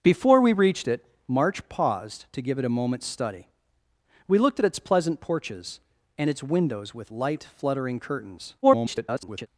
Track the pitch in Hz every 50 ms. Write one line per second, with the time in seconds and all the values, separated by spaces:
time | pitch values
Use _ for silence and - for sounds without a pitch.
0 | - 175 170 - - 262 262 262 247 233 220 190 196 190 180 - - 123 117 -
1 | _ _ _ _ _ - 127 131 147 185 196 - - _ - - 165 131 104 92
2 | - 110 - - - _ - 139 123 131 135 135 123 120 120 120 123 123 127 120
3 | - - - - 127 110 98 87 - _ _ _ _ _ _ _ _ _ _ _
4 | _ _ _ _ _ - 190 208 240 285 - - 208 190 - - _ - 196 180
5 | 156 165 160 - - - 170 156 - - 107 90 87 - - - _ _ _ _
6 | _ _ _ - 147 147 143 - 139 135 160 180 175 147 117 101 101 104 - 117
7 | 104 _ 110 117 127 143 156 151 - - _ _ - 139 139 135 131 127 123 120
8 | - - 143 131 107 98 92 85 - - - _ - 269 269 117 117 113 - -
9 | - - 117 - - - 104 92 117 _ _